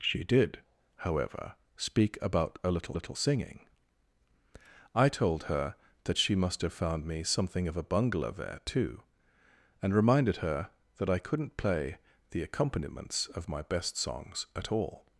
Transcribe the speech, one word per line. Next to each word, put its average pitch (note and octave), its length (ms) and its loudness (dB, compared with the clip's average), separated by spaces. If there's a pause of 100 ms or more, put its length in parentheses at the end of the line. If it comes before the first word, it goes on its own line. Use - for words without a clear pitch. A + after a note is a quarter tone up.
She - 220 -2
did, A#2+ 380 4 (360)
however, - 580 -2 (220)
speak - 440 2
about F2 420 0
a F2+ 80 2
little - 240 -2
little - 240 -6
singing. - 520 -2 (1300)
I B2+ 140 6
told E2+ 360 2
her C#2+ 300 -2 (300)
that - 140 0
she - 160 2
must F#2 260 2
have E2 120 -2
found D#2+ 340 -2
me D#2+ 160 -4
something F2+ 440 0
of D#2+ 100 -2
a E2 60 -2
bungler F2+ 480 0
there, - 340 -10
too, F#2+ 380 -2 (800)
and G2 120 2
reminded A#2 420 6
her D#2 340 -2 (260)
that F#2+ 120 0
I F#2 100 4
couldn't - 380 -4
play D#2+ 420 -2 (320)
the E2+ 120 -2
accompaniments - 840 -4
of - 200 -8
my D2+ 140 -4
best - 340 -4
songs - 580 -6
at - 160 -8
all. G#2+ 340 -2 (140)